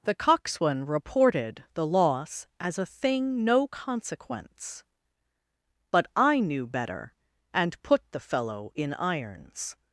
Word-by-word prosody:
The 210 - 0
coxswain 160 - +2
reported 150 - +2
the 165 - -1
loss 155 -4 +1
as 175 0 -4
a 190 - -1
thing 260 -1 0
no 250 +4 +5
consequence; 260 - -8 1.1
but - - +5
I 290 -1 +6
knew 145 - -1
better, 120 -1 -6 0.4
and 170 -1 0
put 285 -1 +4
the 150 - -7
fellow 105 -3 -4
in 145 -1 -3
irons. 120 - -5
170 Hz, 120 wpm, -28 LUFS, -, 1.1 s, I